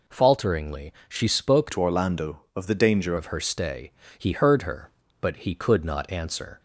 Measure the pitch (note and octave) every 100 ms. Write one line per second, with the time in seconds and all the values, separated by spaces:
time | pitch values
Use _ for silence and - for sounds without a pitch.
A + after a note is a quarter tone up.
0 | _ - C3 C3+ G2+ D#2+ D2+ C#2+ D2 _
1 | _ - A2 - - C#3 - - F2 F2+
2 | F#2 E2+ D#2 D2+ _ - F2+ G2+ A2+ G2+
3 | F2 E2+ - D#2+ - - E2+ C2 - _
4 | - _ G2+ D2+ C#3+ C#3+ D2+ - - _
5 | _ _ F#2 D#2 G2 F2 - G#2 D#2 D2
6 | - F2+ D#2+ - - -